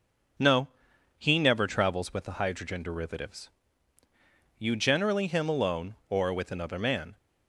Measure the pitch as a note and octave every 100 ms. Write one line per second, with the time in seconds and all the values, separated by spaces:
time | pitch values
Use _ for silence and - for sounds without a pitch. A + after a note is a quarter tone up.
0 | _ _ _ _ C#3 B2+ C3+ _ _ _
1 | _ _ D3+ D#3+ D3 A2+ G2+ - G2 F2+
2 | F2 G2 - F#2 F#2+ F2+ F2 F2+ E2+ E2
3 | E2 E2 D2 - - _ _ _ _ _
4 | _ _ _ _ _ _ A2 A2+ C3 D3
5 | G#3 G3+ G3 E3 D#3 D3+ F#2+ E2+ F#2 A2
6 | _ G2 F#2 F2+ F2+ F2+ E2 F2+ A#2 A2+
7 | E2 - _ _